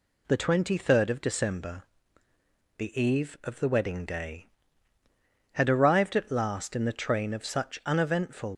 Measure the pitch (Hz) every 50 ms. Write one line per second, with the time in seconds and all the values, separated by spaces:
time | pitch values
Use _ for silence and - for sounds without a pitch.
0 | _ _ _ _ _ - 139 - - - 170 180 175 - 196 175 - - 131 117
1 | 107 98 120 131 - 104 - - 123 104 95 90 85 85 87 92 - _ _ _
2 | _ _ _ _ _ _ _ _ _ _ _ _ _ _ _ - 110 104 - 131
3 | 123 120 131 139 151 147 - - - 123 117 - 147 131 127 117 101 101 90 90
4 | 87 82 87 82 82 80 78 85 - _ _ _ _ _ _ _ _ _ _ _
5 | _ _ _ _ _ _ _ _ _ _ _ - 135 127 131 127 139 147 165 190
6 | 202 - - - - - 135 120 110 107 101 95 - - - 120 113 117 113 -
7 | - - 123 107 107 107 110 110 - - - 135 131 - - - _ 143 151 165
8 | 165 147 165 175 180 - - - - 107 95